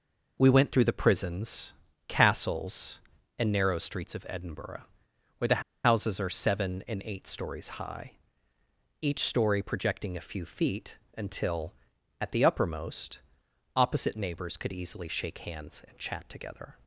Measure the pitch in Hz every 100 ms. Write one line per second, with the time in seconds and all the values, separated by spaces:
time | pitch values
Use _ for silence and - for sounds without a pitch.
0 | _ _ _ _ 135 131 143 131 113 -
1 | 120 98 90 87 110 - - - _ _
2 | - - 110 104 - 82 87 - - -
3 | - _ _ - 113 101 95 85 - -
4 | - 101 - 90 87 78 - 90 - _
5 | _ _ _ _ 120 117 - _ 123 113
6 | 113 98 95 - - 101 92 92 92 104
7 | 113 98 - - 82 76 - - 85 82
8 | - _ _ _ _ _ _ _ _ _
9 | 147 143 - 127 107 101 - 95 107 -
10 | 101 87 - 98 85 - 156 101 - -
11 | _ - 101 - 98 85 80 _ _ _
12 | _ _ 110 117 143 - 95 80 82 -
13 | - - _ _ _ _ _ - 127 143
14 | - 110 95 85 87 - 101 90 90 92
15 | 85 - 85 - - 80 78 - - -
16 | - 87 - - 50 - - -